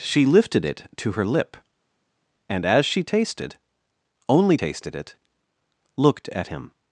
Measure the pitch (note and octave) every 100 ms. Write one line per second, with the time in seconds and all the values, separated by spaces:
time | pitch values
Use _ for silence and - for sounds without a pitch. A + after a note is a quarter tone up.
0 | - D3 C3+ F3+ A3+ - D#2 - - -
1 | A2+ G2+ G2+ D3 - - _ _ _ _
2 | _ _ _ _ _ F#2+ F2 A#2+ C#3+ G3
3 | E3 G#3+ A3+ - - - _ _ _ _
4 | _ _ - D3 G3 D3+ D#2 D2 - C#2+
5 | D2 - _ _ _ _ _ _ _ -
6 | C#3+ - - F#2 F2 D2+ D#2+ _ _